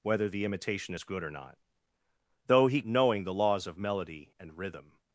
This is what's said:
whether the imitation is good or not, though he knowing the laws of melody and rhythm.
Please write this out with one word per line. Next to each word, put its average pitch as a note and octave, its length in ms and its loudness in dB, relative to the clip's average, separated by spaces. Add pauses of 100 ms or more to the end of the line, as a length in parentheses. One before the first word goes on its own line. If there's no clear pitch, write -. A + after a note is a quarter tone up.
whether G#2+ 280 0
the G2+ 160 -2
imitation G2 500 -6
is E2+ 120 -8
good F#2 200 -6
or D#2 60 -6
not, C2+ 280 -14 (880)
though C3 220 8
he C#3 160 2
knowing A2+ 400 4
the F#2 100 -4
laws G2+ 320 2
of E2+ 120 -12
melody F#2 600 -6
and D#2+ 200 -16
rhythm. D#2+ 400 -12 (160)